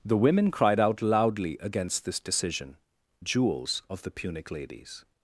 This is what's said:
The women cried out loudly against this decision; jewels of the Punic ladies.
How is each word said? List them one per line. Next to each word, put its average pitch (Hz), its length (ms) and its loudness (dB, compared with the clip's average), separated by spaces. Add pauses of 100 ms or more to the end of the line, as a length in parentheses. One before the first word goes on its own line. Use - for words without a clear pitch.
The 107 140 2
women 180 340 4
cried 104 300 4
out 107 220 2
loudly 107 580 0
against 95 460 -4
this - 160 -4
decision; 76 560 -6 (420)
jewels 123 680 -2
of 95 140 -10
the - 80 -8
Punic 82 420 -10
ladies. - 540 -12 (180)